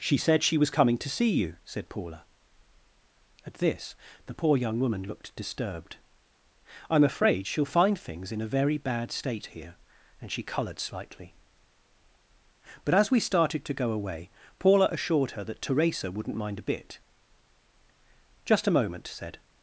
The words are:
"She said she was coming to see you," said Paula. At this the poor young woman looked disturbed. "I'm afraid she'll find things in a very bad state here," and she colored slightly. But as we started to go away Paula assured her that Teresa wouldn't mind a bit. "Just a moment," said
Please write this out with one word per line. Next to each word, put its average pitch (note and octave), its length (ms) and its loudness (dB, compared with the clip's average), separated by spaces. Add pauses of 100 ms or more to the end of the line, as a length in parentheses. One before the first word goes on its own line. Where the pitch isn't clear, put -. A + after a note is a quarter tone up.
"She - 160 2
said D#3 240 4
she - 160 0
was D3 140 2
coming A#2+ 260 4
to - 120 -6
see A#3 200 0
you," G2+ 340 0
said - 240 -8
Paula. E2+ 380 -10 (1200)
At - 140 -14
this D#3 360 -2 (300)
the C3 80 -10
poor D3+ 240 2
young A#2 220 -2
woman A2 240 0
looked - 320 -12
disturbed. G2+ 640 -8 (920)
"I'm D3+ 140 6
afraid C#3 420 2
she'll D3+ 200 0
find F#3+ 340 2
things F#2 320 -10
in A2 100 -4
a A2 60 -4
very C#3 320 0
bad A#2 320 -4
state - 420 -6
here," E2+ 220 -12 (460)
and G2 100 -10
she - 100 -6
colored G#2 380 -4
slightly. - 560 -12 (1500)
But C#3+ 100 4
as G#3 160 4
we B3+ 80 6
started D#3+ 460 2
to - 160 -4
go A#2 100 2
away F#2+ 400 -4 (260)
Paula F#3+ 320 6
assured C#3 420 0
her G#2 120 -8
that G#2 180 -8
Teresa C#3+ 520 0
wouldn't G#2+ 240 -4
mind G#2 220 -4
a G2+ 100 -6
bit. - 320 -6 (1400)
"Just G#3 240 2
a E3 100 6
moment," F#2 300 -2
said - 300 -12 (240)